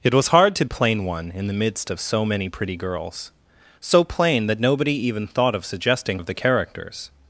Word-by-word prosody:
It 125 0 +3
was 135 - +4
hard 190 +4 +7
to - - +1
plain 115 -4 0
one 85 -1 -6
in 95 +3 -7
the 100 - -4
midst 110 0 -2
of - - -6
so 110 -1 -1
many 100 -3 -2
pretty 95 +1 -6
girls; 90 0 -8 0.5
so 175 - +5
plain 165 -9 +1
that 110 0 -1
nobody 140 +5 +2
even 115 -6 -3
thought 125 +2 +1
of 100 -4 -5
suggesting 100 +1 -1
of 85 - -11
the 95 - -5
characters. 125 - -2
110 Hz, 205 wpm, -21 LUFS, 95-125 Hz, 0.5 s, hard